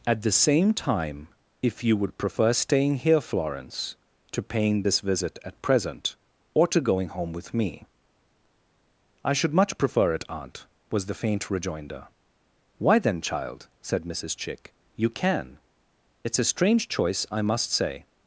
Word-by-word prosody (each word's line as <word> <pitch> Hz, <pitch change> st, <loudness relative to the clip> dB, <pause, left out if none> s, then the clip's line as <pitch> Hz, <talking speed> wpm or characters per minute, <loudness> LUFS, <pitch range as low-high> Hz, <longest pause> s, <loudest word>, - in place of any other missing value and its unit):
"At 115 Hz, -2 st, +1 dB
the 110 Hz, -, +2 dB
same 160 Hz, -, +6 dB
time, 80 Hz, -, -3 dB, 0.3 s
if 120 Hz, -2 st, -1 dB
you 115 Hz, -2 st, +4 dB
would 100 Hz, -2 st, -3 dB
prefer 105 Hz, +4 st, +2 dB
staying 140 Hz, +2 st, +3 dB
here, 160 Hz, -1 st, +6 dB
Florence, 70 Hz, -, -5 dB, 0.3 s
to -, -, -3 dB
paying 105 Hz, -2 st, 0 dB
this 100 Hz, 0 st, +3 dB
visit 95 Hz, -2 st, -2 dB
at -, -, -14 dB
present, -, -, 0 dB, 0.4 s
or -, -, +6 dB
to -, -, +4 dB
going 95 Hz, -2 st, 0 dB
home 85 Hz, 0 st, -6 dB
with 85 Hz, -, -10 dB
me," 110 Hz, -8 st, -2 dB, 1.4 s
"I 140 Hz, -, +2 dB
should 150 Hz, +2 st, +1 dB
much 195 Hz, +2 st, +3 dB
prefer 125 Hz, -, +2 dB
it, -, -, -5 dB
aunt," -, -, -11 dB, 0.2 s
was 100 Hz, -3 st, -2 dB
the 100 Hz, -, -6 dB
faint 105 Hz, -3 st, -2 dB
rejoinder. 85 Hz, -6 st, -6 dB, 0.7 s
"Why 215 Hz, +6 st, +6 dB
then, 95 Hz, -, 0 dB
child," -, -, -5 dB
said 85 Hz, -, -3 dB
Missus 85 Hz, -, -4 dB
Chick, -, -, -9 dB, 0.2 s
"you 115 Hz, +1 st, 0 dB
can. 185 Hz, +11 st, -2 dB, 0.6 s
It's -, -, 0 dB
a -, -, +4 dB
strange 220 Hz, +5 st, +3 dB
choice, 95 Hz, -, 0 dB
I 110 Hz, 0 st, -1 dB
must 110 Hz, +2 st, 0 dB
say. -, -, 0 dB
110 Hz, 160 wpm, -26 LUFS, 95-140 Hz, 1.4 s, same